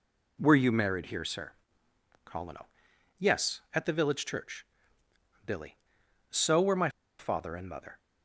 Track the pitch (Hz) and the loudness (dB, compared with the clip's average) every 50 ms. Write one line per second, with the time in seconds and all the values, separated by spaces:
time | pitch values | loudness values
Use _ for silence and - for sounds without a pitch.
0 | _ _ _ _ _ _ _ - - 147 156 139 127 127 110 113 107 98 95 90 | _ _ _ _ _ _ _ 2 6 8 8 8 8 4 4 4 2 2 0 -2
1 | 85 - 110 87 80 - - 98 80 - - _ _ _ _ _ _ _ _ _ | -4 -6 -8 -8 -6 -6 -8 -8 -10 -12 -16 _ _ _ _ _ _ _ _ _
2 | _ _ _ _ _ - - 82 87 87 73 - - _ _ _ _ _ _ _ | _ _ _ _ _ -10 -8 -8 -8 -8 -12 -14 -18 _ _ _ _ _ _ _
3 | _ _ _ _ 180 196 147 - - - - - _ _ - - - - 156 160 | _ _ _ _ 2 2 2 2 0 -6 -6 -8 _ _ -4 -2 -2 0 0 2
4 | 156 143 143 - - - - - - - - - - _ _ _ _ _ _ _ | 2 0 0 -2 -4 -6 -6 -8 -8 -10 -16 -16 -16 _ _ _ _ _ _ _
5 | _ _ _ _ _ _ _ _ _ - 104 80 78 76 - _ _ _ _ _ | _ _ _ _ _ _ _ _ _ -8 -8 -6 -8 -14 -18 _ _ _ _ _
6 | _ _ _ _ _ _ - - - - 160 165 190 196 196 190 180 151 - _ | _ _ _ _ _ _ -4 -2 2 4 4 4 4 4 2 2 0 -2 -2 _
7 | _ _ _ - - - 101 82 82 85 80 87 90 92 80 67 - - - _ | _ _ _ -10 -4 -2 -2 -2 -2 -6 -8 -8 -8 -10 -10 -12 -12 -14 -20 _
8 | _ _ _ _ | _ _ _ _